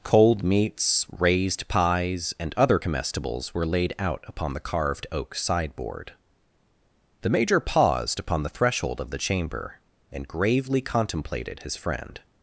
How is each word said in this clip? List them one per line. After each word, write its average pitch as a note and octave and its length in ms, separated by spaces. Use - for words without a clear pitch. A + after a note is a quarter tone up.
Cold A2 400
meats, - 680
raised F2+ 560
pies, F2+ 720
and E2 180
other A#2 220
comestibles C2+ 760
were E2+ 140
laid F2+ 320
out F#2 280
upon D2 260
the - 80
carved D2 500
oak - 240
sideboard. D#2 800
The G2 60
Major A2 300
paused D2+ 600
upon D#2+ 240
the D2 60
threshold A#2+ 520
of B1 100
the C#2 80
chamber D#2+ 640
and C#2 160
gravely B2+ 540
contemplated - 800
his - 140
friend. - 440